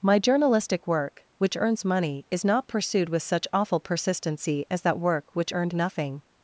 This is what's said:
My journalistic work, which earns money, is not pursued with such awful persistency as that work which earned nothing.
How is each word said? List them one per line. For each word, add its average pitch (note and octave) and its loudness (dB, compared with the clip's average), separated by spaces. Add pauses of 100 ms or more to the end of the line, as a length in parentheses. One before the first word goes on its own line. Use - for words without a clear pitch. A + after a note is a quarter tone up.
My G3 6
journalistic A#3+ 2
work, D#3 -2 (100)
which F#3+ 0
earns A3 0
money, F3 0
is F3 -2
not G#3 0
pursued G3 -2
with D#3+ -2
such - -2
awful G3 0
persistency D#3 -2
as F3+ -2
that E3 0
work E3+ -2
which E3+ -2
earned F3 -2
nothing. D3+ -4 (220)